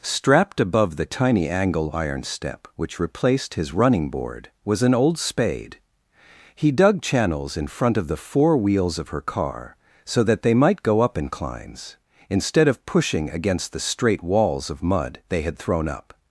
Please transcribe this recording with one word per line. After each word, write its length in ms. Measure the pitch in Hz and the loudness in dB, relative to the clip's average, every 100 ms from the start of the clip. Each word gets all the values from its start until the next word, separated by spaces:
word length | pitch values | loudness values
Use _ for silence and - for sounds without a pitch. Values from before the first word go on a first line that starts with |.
Strapped 560 | - - - 147 196 - | -6 -2 4 4 4 -2
above 360 | 101 110 101 | 0 2 2
the 100 | 73 | -2
tiny 420 | 78 - 127 107 76 | -6 0 2 2 0
angle 440 | 90 95 80 78 | 0 0 0 -2
iron 300 | 80 78 67 | -4 -4 -4
step 440 | - - 76 - - | -8 -8 -8 -10 -18
which 240 | - 82 - | -8 -8 -4
replaced 540 | 85 - 131 135 - | -6 -2 0 0 -4
his 200 | - 73 | -6 -4
running 360 | 80 123 104 71 | 2 2 2 0
board 400 | 65 60 60 - _ | -4 -8 -10 -18 _
was 160 | 101 104 | -4 0
an 140 | 123 | 2
old 240 | 123 143 170 | 4 2 0
spade. 580 | - - 110 64 55 - _ _ _ _ _ - - | -6 -2 -2 -4 -10 -18 _ _ _ _ _ -20 -20
He 160 | - 151 | -2 0
dug 320 | 127 196 196 | 6 4 4
channels 520 | - 131 101 73 69 | 0 2 2 0 -4
in 120 | 85 73 | -4 -6
front 300 | - 120 110 | 0 0 2
of 100 | 78 | -2
the 100 | 78 | -6
four 400 | - 139 156 147 | -2 2 4 4
wheels 400 | 101 98 90 80 | 4 2 2 -2
of 120 | 78 | -6
her 120 | 73 | -6
car, 560 | - 107 73 58 62 _ _ _ | -6 -4 -4 -6 -16 _ _ _
so 200 | - - | -2 0
that 180 | 107 107 | 2 2
they 140 | 117 | 4
might 260 | 117 151 202 | 4 4 2
go 200 | - 107 | 2 2
up 180 | 120 - | 2 -2
inclines, 800 | 71 - 69 58 55 57 - - _ _ _ | -6 -6 -8 -8 -14 -16 -18 -20 _ _ _
instead 360 | 98 - 165 151 | -2 2 4 4
of 180 | 123 - | 2 -2
pushing 420 | 180 - 82 76 | -2 0 -4 -4
against 440 | 82 95 87 - | -2 -2 -2 -4
the 60 | - | -8
straight 440 | - - 120 95 | -8 0 0 0
walls 480 | 85 101 101 69 - | 0 2 2 -2 -6
of 100 | 71 | -4
mud 380 | 85 95 64 - _ | 0 0 -2 -10 _
they 140 | 87 | -4
had 160 | 78 76 | -4 -6
thrown 280 | - 85 78 | -2 0 -2
up. 280 | 65 _ - _ | -6 _ -20 _